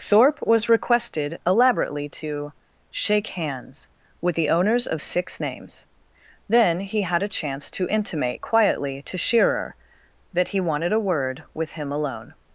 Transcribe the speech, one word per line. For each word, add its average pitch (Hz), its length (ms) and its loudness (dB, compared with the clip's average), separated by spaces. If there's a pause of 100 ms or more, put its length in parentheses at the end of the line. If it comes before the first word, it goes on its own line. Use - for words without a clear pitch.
Thorpe 247 380 4
was 226 300 2
requested 220 760 0
elaborately 185 600 2
to 147 460 -6 (360)
"shake 208 360 0
hands" 143 640 -8 (320)
with 175 120 2
the 165 140 0
owners 208 400 2
of - 140 -2
six - 400 0
names. 113 460 -8 (600)
Then 190 300 4
he 196 240 -2
had 170 180 0
a 202 60 -2
chance 143 460 -4
to - 160 -2
intimate 151 560 -2
quietly 143 640 0
to - 120 -8
Shearer 156 580 0 (600)
that 180 140 0
he 196 120 -2
wanted 165 320 0
a 220 80 0
word 147 440 -2 (100)
with 160 180 -6
him 143 220 -6
alone. 139 400 -4 (220)